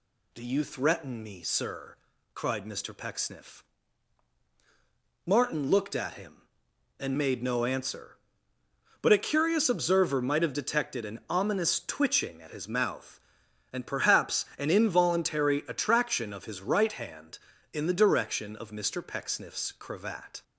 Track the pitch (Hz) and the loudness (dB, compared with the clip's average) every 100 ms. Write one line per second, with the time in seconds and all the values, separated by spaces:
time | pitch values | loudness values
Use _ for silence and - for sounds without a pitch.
0 | _ _ _ - 120 135 147 - 143 165 | _ _ _ -10 -2 0 -2 0 2 2
1 | 143 117 110 95 - - 117 87 71 - | -2 -8 -8 -8 -4 -2 -4 -6 -12 -20
2 | _ _ _ - 135 110 101 104 - 104 | _ _ _ -6 -4 -2 -4 -8 -8 -8
3 | 117 - - 85 - - _ _ _ _ | -8 -6 -8 -8 -16 -20 _ _ _ _
4 | _ _ _ _ _ _ _ _ _ _ | _ _ _ _ _ _ _ _ _ _
5 | _ _ - 214 247 156 135 190 196 127 | _ _ 2 4 4 0 4 2 2 -4
6 | 92 - 87 76 _ _ _ _ _ _ | -4 -8 -16 -18 _ _ _ _ _ _
7 | 135 135 139 123 123 123 120 131 127 85 | -2 0 2 0 0 0 2 0 -4 -8
8 | 62 - _ _ _ _ _ _ _ _ | -14 -20 _ _ _ _ _ _ _ _
9 | 226 208 - 311 320 330 - 202 139 190 | 6 6 6 2 2 2 2 0 2 4
10 | 170 135 123 151 165 135 131 151 - 127 | 4 2 2 2 0 -2 -2 -2 -2 -6
11 | 107 110 - 175 208 196 170 - - - | -6 -10 -2 0 0 0 0 -2 -4 0
12 | 277 - 92 82 82 104 104 120 117 76 | 0 2 -2 -10 -14 -12 -4 -2 -2 -4
13 | - - _ _ _ _ _ 127 - 135 | -14 -20 _ _ _ _ _ -10 -4 0
14 | 180 190 135 - - - 143 196 226 170 | 4 4 4 -4 -6 -4 2 4 6 4
15 | 175 170 156 151 147 143 - 120 - 233 | 4 2 0 0 2 0 -2 -4 2 2
16 | 233 - 104 101 - 95 98 175 220 - | 2 -2 -4 -6 -8 -8 0 2 2 -2
17 | 104 78 80 - - _ _ 151 160 180 | -10 -10 -16 -20 -20 _ _ -2 0 4
18 | 208 139 107 - 104 110 107 107 104 180 | 6 6 2 -4 -6 -8 -8 -4 -4 -4
19 | - 117 - - 92 - - - - 98 | -6 -8 -4 -6 -6 -8 -8 -10 -10 -8
20 | 101 82 - - _ | -6 -8 -12 -18 _